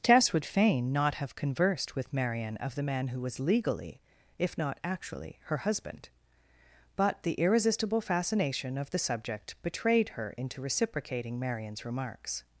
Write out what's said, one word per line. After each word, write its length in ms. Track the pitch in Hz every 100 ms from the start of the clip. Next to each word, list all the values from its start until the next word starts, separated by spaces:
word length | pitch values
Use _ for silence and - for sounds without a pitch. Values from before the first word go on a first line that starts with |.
Tess 300 | - 247 -
would 120 | 160
fain 460 | - 196 220 135 123
not 240 | 143 147
have 200 | - 139
conversed 600 | - 147 131 185 175 -
with 180 | - -
Marian 440 | 135 123 117 110 107
of 160 | 127
the 80 | 139
man 280 | 143 131 127
who 120 | 127
was 180 | 127 120
legally, 600 | 139 233 175 92 85 - _ _ _ -
if 180 | 170 -
not 220 | 147 -
actually, 540 | 175 185 - 67 76 -
her 140 | - 151
husband; 520 | 208 214 - - - _ _ _ _ _ _ - _
but 260 | - 202 -
the 120 | 170
irresistible 680 | - 175 226 226 220 208 220
fascination 760 | - 175 180 214 147 - 127 135
of 100 | 143
the 80 | 123
subject 600 | - 113 117 107 - -
betrayed 480 | - - 226 233 107
her 220 | - 107
into 280 | - 127 -
reciprocating 760 | 131 - 117 147 - 127 117 120
Marian's 480 | 127 117 110 107
remarks. 580 | 120 127 127 - - - - _